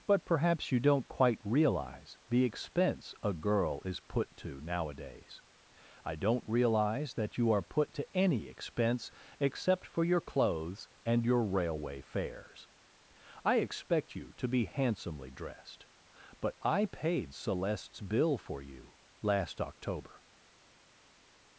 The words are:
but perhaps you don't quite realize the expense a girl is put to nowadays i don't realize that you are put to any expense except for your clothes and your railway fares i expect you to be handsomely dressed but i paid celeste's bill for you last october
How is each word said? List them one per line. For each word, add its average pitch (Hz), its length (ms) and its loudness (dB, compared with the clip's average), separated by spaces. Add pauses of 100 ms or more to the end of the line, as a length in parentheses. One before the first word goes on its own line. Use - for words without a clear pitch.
but 202 180 4
perhaps 170 460 2
you 127 80 4
don't 139 280 4
quite 123 360 2
realize 101 720 0 (120)
the 123 140 4
expense 127 760 -2
a 104 120 -2
girl 85 520 0
is 92 140 -4
put - 380 -4
to 69 240 -8
nowadays 73 800 -8 (640)
i 82 120 -6
don't 101 320 0
realize 113 680 2
that 107 240 -4
you 117 140 4
are 104 100 4
put - 320 -2
to - 240 -6
any 175 300 2
expense - 640 -2 (280)
except 143 460 0
for - 180 -2
your 170 180 2
clothes 92 680 0 (160)
and 117 180 2
your 120 220 4
railway 80 560 0
fares 85 680 -6 (760)
i 240 140 2
expect - 580 -2
you 69 220 -10
to 127 100 -2
be 123 160 2
handsomely 90 680 -2
dressed 67 560 -12 (540)
but - 220 -2
i 190 240 2
paid 147 480 -2
celeste's 98 680 -2
bill 117 380 2
for 71 240 -6
you 67 320 -16 (280)
last 101 380 0
october - 580 -6 (1400)